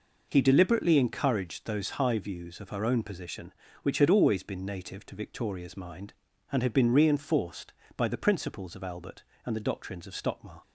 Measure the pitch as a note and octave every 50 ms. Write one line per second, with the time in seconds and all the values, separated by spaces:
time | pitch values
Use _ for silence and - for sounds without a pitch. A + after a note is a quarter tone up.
0 | _ _ _ _ _ _ - C#3 A2+ C3+ C3 D3 F#3 - A3+ - - - D#3+ C#3+
1 | B2+ A#2 - - - C3+ A#2+ G2+ F#2+ F2 - - _ - G#2+ G#2 G2 - - -
2 | C3+ B2+ A#2 G#2+ F2+ G2+ F#2 F2 E2+ E2+ E2+ - G2+ - G#2+ G2 G#2+ A#2 B2+ A#2+
3 | G2+ - G2 F2+ F2+ E2+ - - F2 F2 _ _ _ - - - _ C#3+ C3 -
4 | D3 C#3+ F#3+ G#3+ F3 C3 G#2 F#2 - - G2 F2+ F#2+ G2 G2+ F#2 - - G2 G2
5 | - - G2+ F#2 G#2+ _ - - A#2+ G#2+ F#2+ F2+ F2 F2 - G2 F2+ F2 E2 E2+
6 | G2+ G2+ _ _ _ _ _ _ _ _ - C3 A#2 B2 A2 C#3 A#2+ A#2+ A#2+ C#3
7 | D#3 D#3 D3 C#3+ - - E3 C3 F#2 E2+ - - - - _ _ _ _ - -
8 | B2 A2 A2+ - - G#3 G3+ - - - - - F#2+ F2+ - F#2 F#2+ F#2 F2 F2
9 | E2 - - - _ _ _ _ _ B2+ A2 A2 G2+ C3 - - - - G2 F2
10 | F2 G2 - - - B2+ - _ - F#2+ F2 E2+ _ _